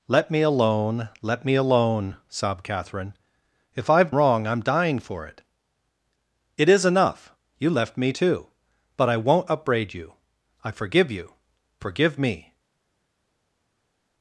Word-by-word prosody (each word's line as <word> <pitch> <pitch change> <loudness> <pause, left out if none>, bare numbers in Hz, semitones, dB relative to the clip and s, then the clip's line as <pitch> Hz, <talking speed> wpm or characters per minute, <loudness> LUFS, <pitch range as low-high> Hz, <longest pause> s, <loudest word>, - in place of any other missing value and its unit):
"Let 160 - +2
me 155 -1 +1
alone. 115 -5 +1
Let 115 +4 -4
me 135 0 +2
alone," 115 -7 +1
sobbed 95 -3 -5
Catherine. 95 +2 -8 0.6
"If - - -8
I've 170 +1 +5
wrong, 130 -6 +3
I'm 115 +1 -2
dying 160 +1 0
for - - -11
it. - - -21 1.2
It 150 +3 +3
is 195 -1 +7
enough! 185 0 +1 0.2
You 155 +5 0
left 115 -7 -2
me 130 +1 0
too: 170 +4 -1 0.5
but 130 - +2
I 120 -1 +1
won't 145 +11 +2
upbraid 125 - -1
you! 85 -3 -15 0.5
I - - -6
forgive 180 -4 +1
you. 90 -5 -11 0.4
Forgive 155 +1 -1
me!" 120 - -4
130 Hz, 135 wpm, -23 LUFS, 110-155 Hz, 1.2 s, is